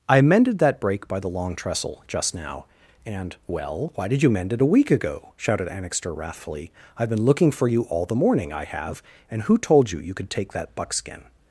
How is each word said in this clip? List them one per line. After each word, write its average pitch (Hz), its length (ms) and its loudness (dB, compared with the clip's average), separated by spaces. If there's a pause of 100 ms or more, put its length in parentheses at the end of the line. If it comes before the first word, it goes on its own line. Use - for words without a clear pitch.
"I 135 120 8
mended 202 380 4
that - 200 2
break 101 280 -2
by 95 120 -4
the 95 100 -6
Long 90 260 -4
Trestle - 520 -6
just - 280 -4
now 73 300 -10 (400)
and 98 300 -8 (120)
"Well, 80 480 -6
why 95 120 -6
did 135 140 0
you 151 80 6
mend 95 240 0
it 117 80 -2
a 135 40 6
week 233 260 4
ago?" 76 440 -2
shouted 95 320 -2
Annixter 90 460 -6
wrathfully. 80 580 -10 (260)
"I've 117 120 -2
been 110 160 0
looking 147 260 6
for - 160 0
you 117 160 2
all 85 220 -4
the 113 100 -4
morning, 131 380 0
I 73 120 -8
have, 80 360 -8 (280)
and 113 140 -6
who 220 140 4
told 139 340 4
you 82 80 -6
you 87 140 -10
could - 160 -10
take - 240 -6
that - 220 -10
buckskin? - 480 -8 (260)